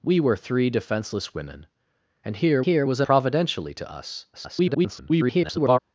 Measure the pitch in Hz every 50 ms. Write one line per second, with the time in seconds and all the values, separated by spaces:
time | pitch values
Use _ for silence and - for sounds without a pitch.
0 | - 156 180 175 151 131 107 - - - 123 127 127 123 120 110 - - 110 107
1 | 113 - - 98 - - _ 80 73 71 71 73 78 _ _ _ _ _ _ _
2 | _ _ _ _ _ 110 104 - 170 165 147 131 131 180 175 151 139 135 127 120
3 | 139 - 135 135 127 131 131 156 175 - - - 80 73 71 - - - 76 71
4 | - - - - - _ _ - - - - - 180 180 131 147 180 185 - -
5 | - - 160 170 139 123 - 180 170 - - 170 147 127 127 123 _ _